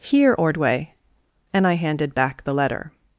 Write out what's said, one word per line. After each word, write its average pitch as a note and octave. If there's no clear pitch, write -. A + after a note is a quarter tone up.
Here, C#4
Ordway," D3+
and F#3+
I F3
handed D3+
back C3
the C#3
letter. C#3